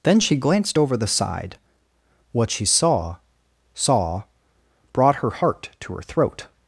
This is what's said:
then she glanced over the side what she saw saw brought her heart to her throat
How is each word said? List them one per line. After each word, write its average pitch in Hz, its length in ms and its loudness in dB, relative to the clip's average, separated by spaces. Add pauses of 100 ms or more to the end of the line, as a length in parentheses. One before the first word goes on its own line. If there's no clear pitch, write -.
then 190 160 4
she 175 160 2
glanced 156 440 0
over 139 180 2
the 110 120 -2
side 92 500 -4 (720)
what 117 200 0
she - 140 -6
saw 98 520 0 (560)
saw 98 500 0 (720)
brought 135 240 4
her 117 140 -2
heart - 400 -4 (100)
to - 140 -12
her 90 80 -10
throat - 460 -2 (180)